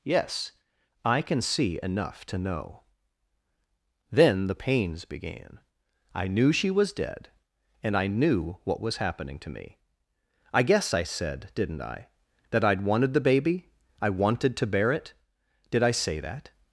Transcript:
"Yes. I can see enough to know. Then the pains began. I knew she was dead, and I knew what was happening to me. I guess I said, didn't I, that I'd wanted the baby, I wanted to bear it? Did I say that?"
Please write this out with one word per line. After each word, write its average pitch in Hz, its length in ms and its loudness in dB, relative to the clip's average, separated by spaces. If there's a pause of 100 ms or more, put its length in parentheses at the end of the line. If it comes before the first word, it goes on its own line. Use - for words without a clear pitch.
"Yes. - 480 -2 (520)
I 120 180 2
can 147 200 0
see 107 400 0
enough 95 460 -4
to 95 100 -6
know. 92 460 -6 (1300)
Then 104 360 6
the 95 80 0
pains 95 500 -2
began. 76 540 -12 (540)
I 92 140 -2
knew 113 240 4
she - 180 0
was 196 240 2
dead, - 360 -6 (520)
and 104 140 0
I 95 120 2
knew 101 560 0
what - 180 -2
was 113 160 -4
happening 80 420 -6
to - 100 -12
me. 50 300 -14 (760)
I 123 100 4
guess 190 300 2
I 87 100 2
said, 80 520 -6
didn't 80 260 -4
I, 58 280 -10 (420)
that 113 120 2
I'd 98 200 4
wanted 117 300 2
the 147 80 2
baby, 139 480 2 (320)
I 107 80 2
wanted 107 480 2
to 120 100 -2
bear 101 240 2
it? - 220 -6 (560)
Did 120 120 2
I 120 100 4
say 80 280 -2
that?" 85 340 -10 (220)